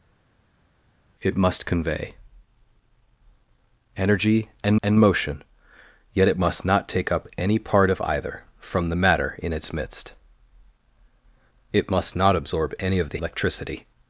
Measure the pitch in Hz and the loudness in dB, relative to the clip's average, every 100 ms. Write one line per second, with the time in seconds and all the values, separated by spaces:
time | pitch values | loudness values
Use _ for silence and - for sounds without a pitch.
0 | _ _ _ _ _ _ _ _ _ _ | _ _ _ _ _ _ _ _ _ _
1 | _ _ 95 90 92 - - 87 78 76 | _ _ -4 2 2 2 -2 -2 -2 -6
2 | - - - - _ _ _ _ _ _ | -8 -14 -20 -20 _ _ _ _ _ _
3 | _ _ _ _ _ _ _ _ _ - | _ _ _ _ _ _ _ _ _ -2
4 | 98 101 107 110 107 _ 104 107 104 107 | 0 2 4 2 0 _ 2 2 4 6
5 | 107 92 - 69 - _ _ - - _ | 6 4 -4 -8 -14 _ _ -20 -20 _
6 | _ 98 95 87 90 - 90 98 - 95 | _ 2 2 2 0 0 0 0 0 -4
7 | - 85 - - 92 107 - 101 95 92 | -2 -4 -4 -6 -2 -2 2 2 4 0
8 | - 76 - - - _ - 92 85 87 | -2 -2 -4 -12 -18 _ -4 -2 -2 2
9 | 92 80 67 - 80 78 - 82 67 - | 2 2 -2 -6 -6 -6 -6 -6 -8 -8
10 | - - _ _ _ - - _ _ _ | -12 -16 _ _ _ -20 -20 _ _ _
11 | _ _ _ _ _ _ _ 101 - 95 | _ _ _ _ _ _ _ -2 2 0
12 | - - 98 90 71 82 78 - 95 95 | 0 2 2 2 0 -4 -4 -4 -2 -2
13 | 76 - 82 - 92 - - 73 _ _ | -2 -6 -6 -4 -2 -2 -6 -10 _ _